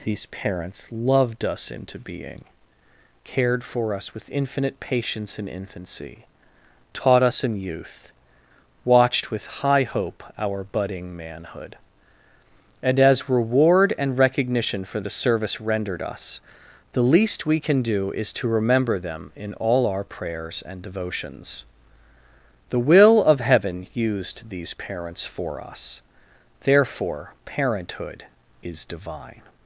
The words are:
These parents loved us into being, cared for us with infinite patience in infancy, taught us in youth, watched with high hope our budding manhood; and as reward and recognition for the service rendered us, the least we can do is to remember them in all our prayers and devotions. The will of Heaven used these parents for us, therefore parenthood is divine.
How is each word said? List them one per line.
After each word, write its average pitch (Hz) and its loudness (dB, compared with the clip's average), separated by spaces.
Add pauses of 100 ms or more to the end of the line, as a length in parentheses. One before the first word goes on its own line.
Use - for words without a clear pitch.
These 104 -4
parents 90 -6
loved 120 0
us 92 -2
into 107 -12
being, 82 -12 (760)
cared 123 0
for 113 -2
us - -6
with - -12
infinite 139 -4
patience - -4
in 101 -6
infancy, 90 -10 (680)
taught 127 6
us 123 2
in 117 0
youth, 90 -8 (720)
watched 123 4
with 107 -6 (160)
high 139 4
hope 95 -4 (160)
our 98 -4
budding 92 -4
manhood; 82 -12 (1040)
and 131 2
as 135 6
reward 143 4
and 135 -2
recognition 123 2
for - -6
the 101 -4
service 113 0
rendered 107 -2
us, - -6 (520)
the 127 2
least 180 4
we 156 2
can 139 2
do 101 0
is - -4
to - -4
remember 113 2
them 82 -8
in 104 -10
all 120 2
our 98 -2
prayers 82 -8
and 92 -12
devotions. 90 -6 (1080)
The 127 0
will 196 8
of 147 6
Heaven 101 2
used 110 -4
these 87 -6
parents 87 -6
for 78 -6
us, - -6 (600)
therefore 107 0 (120)
parenthood 90 -4 (400)
is 85 -6
divine. 113 -12 (140)